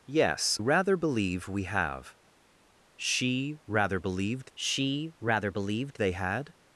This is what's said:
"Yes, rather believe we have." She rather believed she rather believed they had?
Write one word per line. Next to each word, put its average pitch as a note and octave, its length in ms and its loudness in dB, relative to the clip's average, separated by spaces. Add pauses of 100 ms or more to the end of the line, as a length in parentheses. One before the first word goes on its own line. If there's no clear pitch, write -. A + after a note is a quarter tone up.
"Yes, C3 540 2
rather F3+ 400 2
believe G#2+ 520 0
we G2 160 -2
have." E2 520 -2 (800)
She C3 600 -2 (100)
rather G2+ 340 2
believed G2+ 540 -2
she C#3 640 -2
rather G#2+ 320 0
believed G#2+ 480 -4
they G2 140 2
had? G2 420 -4 (200)